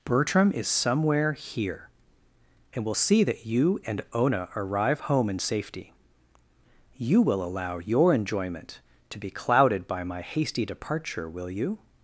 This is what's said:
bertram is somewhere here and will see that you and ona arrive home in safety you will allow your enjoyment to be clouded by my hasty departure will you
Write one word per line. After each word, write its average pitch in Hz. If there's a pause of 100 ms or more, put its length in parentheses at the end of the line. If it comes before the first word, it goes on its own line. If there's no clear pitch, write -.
bertram 165
is 110
somewhere 151
here - (840)
and 113
will 107
see 214
that 120
you 135
and 104 (120)
ona 117
arrive 104
home 127
in 95
safety - (1000)
you 143
will 98
allow 90
your 120
enjoyment 95 (300)
to -
be 98
clouded 120
by 92
my 90
hasty 123
departure 101
will 90
you 135 (240)